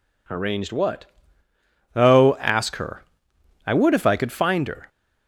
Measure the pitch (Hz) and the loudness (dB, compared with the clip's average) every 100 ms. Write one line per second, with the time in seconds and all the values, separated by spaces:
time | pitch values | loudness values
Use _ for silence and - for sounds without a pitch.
0 | _ _ _ 90 101 101 95 127 190 - | _ _ _ -8 -6 -6 -6 -4 -4 -6
1 | - _ _ _ _ _ _ _ _ 117 | -20 _ _ _ _ _ _ _ _ 2
2 | 123 131 135 - - 110 - - - - | 6 6 6 2 -2 -2 -4 -8 -12 -12
3 | _ _ _ _ _ _ - 127 302 269 | _ _ _ _ _ _ -4 0 0 2
4 | - 101 120 - 170 185 143 - - _ | 0 0 -4 -2 -2 -2 -4 -10 -18 _
5 | _ _ | _ _